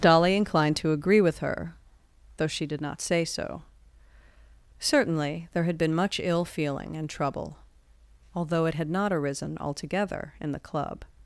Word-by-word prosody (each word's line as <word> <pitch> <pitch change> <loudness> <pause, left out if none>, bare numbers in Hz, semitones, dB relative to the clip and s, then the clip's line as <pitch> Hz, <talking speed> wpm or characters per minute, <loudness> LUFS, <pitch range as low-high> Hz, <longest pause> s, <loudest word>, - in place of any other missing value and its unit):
Dolly 175 0 +8
inclined 160 -7 +3
to 160 - +1
agree 185 +8 +6
with 165 -5 +3
her, 165 - -4 0.6
though 155 - +1
she 155 +1 -3
did 150 0 -6
not 145 -1 -6
say 170 -2 +2
so. 165 0 -5 1.2
Certainly 165 - +2
there 170 -1 +1
had 175 -1 0
been 160 -1 +2
much 190 +4 +1
ill 175 -1 +2
feeling 150 -5 -4
and 155 -1 -5
trouble, 140 -2 -4 0.8
although 170 -1 +1
it 165 - +1
had 160 0 -3
not 195 +3 +1
arisen 140 - -3
altogether 160 +2 -4
in 150 -2 -4
the - - -7
Club. - - -6
165 Hz, 160 wpm, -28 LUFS, 150-175 Hz, 1.2 s, Dolly